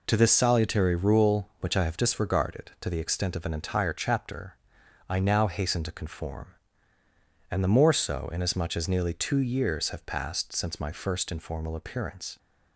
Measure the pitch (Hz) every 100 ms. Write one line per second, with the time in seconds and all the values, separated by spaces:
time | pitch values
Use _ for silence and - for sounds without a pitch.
0 | - 107 113 - 123 120 110 107 92 87
1 | 98 110 107 104 98 _ 87 98 82 -
2 | 120 - 104 87 - - - - - 85
3 | 78 - 95 87 82 78 - 110 92 -
4 | - 117 - - 95 _ _ _ - _
5 | - 92 98 104 107 95 92 87 80 -
6 | 90 - 73 67 - _ _ _ _ _
7 | _ _ _ _ _ 92 92 113 156 147
8 | - 67 71 82 90 92 82 85 82 92
9 | 87 - - 139 127 127 113 78 - -
10 | - 73 69 80 - - 85 - 76 -
11 | - 90 - 80 - 80 80 80 - 127
12 | 92 - - - _ _ _